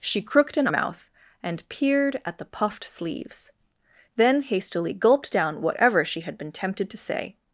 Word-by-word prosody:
She 205 Hz, -, 0 dB
crooked 290 Hz, +6 st, +3 dB
an 285 Hz, -2 st, +3 dB
mouth, -, -, -1 dB, 0.3 s
and 170 Hz, -1 st, -7 dB
peered 280 Hz, -1 st, +1 dB
at 170 Hz, -, -7 dB
the -, -, -10 dB
puffed 210 Hz, 0 st, -4 dB
sleeves, -, -, -6 dB, 0.6 s
then 250 Hz, +5 st, +5 dB
hastily 190 Hz, -8 st, -2 dB
gulped 250 Hz, +8 st, +3 dB
down 155 Hz, -1 st, 0 dB
whatever 230 Hz, +10 st, +4 dB
she 165 Hz, -, -3 dB
had 165 Hz, -, -10 dB
been 150 Hz, +1 st, -10 dB
tempted 190 Hz, +3 st, -4 dB
to 220 Hz, -, -11 dB
say. -, -, -1 dB
210 Hz, 165 wpm, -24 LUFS, 175-275 Hz, 0.6 s, then